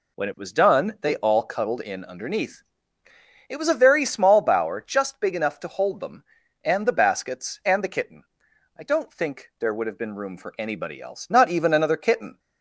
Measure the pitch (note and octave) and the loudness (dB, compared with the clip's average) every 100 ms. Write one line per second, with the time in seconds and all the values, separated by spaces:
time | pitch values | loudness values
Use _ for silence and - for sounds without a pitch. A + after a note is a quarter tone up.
0 | _ - G2+ - G2 - G3 C3+ G3 - | _ -8 -8 -8 -6 2 6 4 2 -4
1 | A#2+ A2+ G#2+ G#2+ A2+ - G#2+ B2 - F#2+ | -6 -2 2 2 0 -4 -4 -4 -6 -10
2 | - F2+ A#2 G#3+ C3 - _ _ _ _ | -12 -12 -6 -4 -6 -10 _ _ _ _
3 | _ _ _ _ _ C#4+ D#4+ C4 B3+ D4 | _ _ _ _ _ -4 -2 6 6 6
4 | C4+ - F#3+ G#3 C#3+ F#2+ E2 G2 - F3 | 0 2 4 6 4 2 0 -6 -2 -2
5 | E3+ _ G3 F3 D3+ - - - G3 E3 | -2 _ -4 0 -4 -4 -12 -2 -4 -4
6 | C#2+ D#2 _ _ _ _ - F#3+ G#3 - | -12 -14 _ _ _ _ -4 0 0 2
7 | G#2 F#2 - B2+ - - G3 G3 F#3+ D3 | 2 2 -6 -10 -10 -6 0 0 0 -4
8 | - D#2 _ _ _ _ _ - D#3+ D#4 | -6 -12 _ _ _ _ _ -20 -4 -4
9 | A#3 _ D#3 C3 - _ A2+ G#2+ A2 G2+ | -4 _ -6 -6 -18 _ -4 -2 -6 -6
10 | A2 G2+ G2+ F2+ - - A2 G2+ E2 C#2 | -8 -8 -10 -10 -14 -10 -8 -6 -8 -10
11 | B1 - - A3+ D#3 E3+ D#3+ D#3 D#3 D#3+ | -16 -16 2 4 4 2 2 2 2 0
12 | - A#3 G#3+ _ _ _ | 0 0 -4 _ _ _